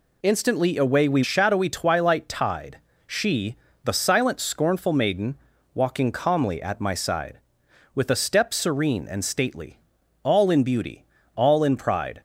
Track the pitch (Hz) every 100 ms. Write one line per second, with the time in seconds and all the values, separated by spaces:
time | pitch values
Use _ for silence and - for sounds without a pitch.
0 | _ _ 190 214 - 190 175 147 135 143
1 | 147 139 127 - 190 190 185 - 170 170
2 | 170 165 - - 117 82 71 - _ _
3 | _ - - 127 101 - _ _ - -
4 | - 190 254 - - - 156 185 180 147
5 | 107 92 110 139 _ _ _ - 127 -
6 | 127 - 170 175 113 85 95 104 101 90
7 | - 82 69 - _ _ _ _ _ -
8 | 131 123 - 196 226 - 180 139 156 110
9 | 67 98 98 - 131 - 78 - _ _
10 | _ _ 139 185 196 156 127 123 78 55
11 | _ _ _ - 131 151 151 131 - 92
12 | 65 -